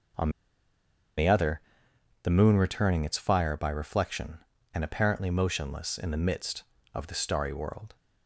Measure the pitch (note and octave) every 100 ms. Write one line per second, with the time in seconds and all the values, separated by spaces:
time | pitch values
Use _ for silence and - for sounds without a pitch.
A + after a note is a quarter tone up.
0 | _ - D#2 - _ _ _ _ _ _
1 | _ - D#2+ G2+ D#2 D#2 _ _ _ _
2 | _ _ - F2 G#2+ G2+ F#2 - G2+ F2
3 | D2+ - - F#2+ D#2+ D2+ D#2 D2 D2+ G#2
4 | F#2 - - D#2+ _ _ _ F2 D#2 -
5 | G#2 G2+ F#2 F2+ F#2 - C#2 C#2+ - -
6 | D#2 D2+ F2 - - - - _ _ -
7 | D2+ - - D#2+ C#2+ C#2+ D2+ - A2 -
8 | _ _